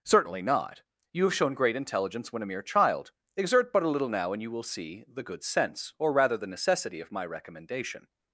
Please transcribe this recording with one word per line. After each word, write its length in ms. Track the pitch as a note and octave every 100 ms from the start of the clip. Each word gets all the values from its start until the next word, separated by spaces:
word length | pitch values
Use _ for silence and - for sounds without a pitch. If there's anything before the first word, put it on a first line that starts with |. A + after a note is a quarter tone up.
"Certainly 380 | - G#3+ A2 F#2
not. 420 | G2 C3 C#2 - _ _ _
You 120 | E3+
have 100 | F#3+
shown 200 | - C#3+
great 220 | C3+ B2+ A2+
intelligence 560 | - G2+ G2 A2 A#2+
when 100 | A#2
a 40 | G2+
mere 160 | F#2+
child; 500 | - G#3 E3+ D2+ - _ _ -
exert 360 | F3+ B3 B3
but 120 | G3
a 60 | E3
little 200 | C#3+ C3
now, 220 | G#2 F2
and 100 | G#2
you 100 | A2+
will 120 | A#2
see 400 | A2+ - D#2+ G2 B2
the 160 | B2+
good 200 | A#2+ F2
sense, 500 | - - A#2+ - - _
or 140 | D#3
rather 260 | C#3 C3+ A2+
the 100 | G2
necessity, 520 | F2+ - F3+ A2 E2+
of 120 | D#2+
my 140 | G2 F2+
recommendation. 840 | D#2+ - E2 E2 C3 A#2+ - _ _ _